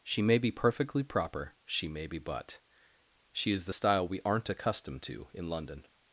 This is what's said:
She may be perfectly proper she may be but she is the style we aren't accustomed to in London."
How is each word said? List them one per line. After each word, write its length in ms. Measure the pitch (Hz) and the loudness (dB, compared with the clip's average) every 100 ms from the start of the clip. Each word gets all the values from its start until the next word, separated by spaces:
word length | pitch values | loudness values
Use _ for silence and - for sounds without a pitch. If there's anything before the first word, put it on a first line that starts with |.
She 180 | - - | -2 2
may 160 | 107 120 | 6 6
be 140 | 120 | 4
perfectly 520 | - 123 - 139 139 | 4 2 4 -2 0
proper 520 | 139 - 82 73 71 - | 0 0 0 -4 -8 -12
she 220 | - - 80 | -4 -4 -2
may 200 | 78 80 | -6 -6
be 100 | 82 | -6
but 420 | 73 69 - - _ _ - _ _ _ _ | -4 -6 -6 -14 _ _ -20 _ _ _ _
she 200 | - 110 | -2 0
is 140 | 98 | 0
the 80 | 90 | 0
style 360 | - 104 98 90 | 2 4 4 2
we 140 | 92 | -2
aren't 240 | 101 110 - | 0 0 0
accustomed 540 | 98 117 - - 69 | -2 0 -2 -6 -8
to 240 | - 53 - | -8 -10 -12
in 160 | - 85 | -10 -6
London." 380 | 82 78 73 - _ _ | -4 -6 -12 -14 _ _